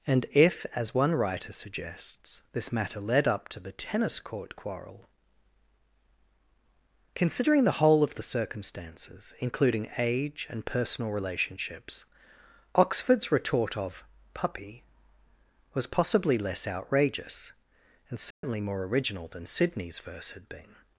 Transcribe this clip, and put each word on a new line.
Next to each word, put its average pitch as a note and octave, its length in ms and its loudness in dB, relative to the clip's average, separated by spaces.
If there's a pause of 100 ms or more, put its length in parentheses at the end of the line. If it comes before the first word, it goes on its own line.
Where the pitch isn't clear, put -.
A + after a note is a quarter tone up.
And B2+ 260 4
if, E3 320 6 (100)
as A#2 200 -4
one C#3+ 180 2
writer G2+ 380 -2
suggests, - 880 -8 (120)
this - 180 -2
matter A2 280 -2
led A#2+ 280 2
up G#2+ 220 0
to - 100 -8
the F2+ 120 -12
tennis - 480 -2
court - 380 -10
quarrel, G2 540 -12 (2000)
considering B3+ 520 4
the D3 140 2
whole D#3 220 8
of D3 120 2
the - 80 -6
circumstances, - 1160 -6
including A#2+ 580 2
age B2 520 -2
and A2+ 140 -8
personal A#2 480 -2
relationships, F#2+ 920 -6 (720)
Oxford's G3 540 4
retort B2 460 2
of" G2 280 -6 (300)
puppy" G#2+ 500 -6 (880)
was C3 120 0
possibly E3+ 520 2
less G2 280 -4
outrageous, A2 840 -2 (560)
and A#2+ 100 -8
certainly A2+ 440 -4
more G2+ 220 -2
original G2 440 -2
than E2+ 180 -10
Sidney's G2 520 -2
verse F2 340 -12
had F#2 160 -18
been. - 280 -14 (240)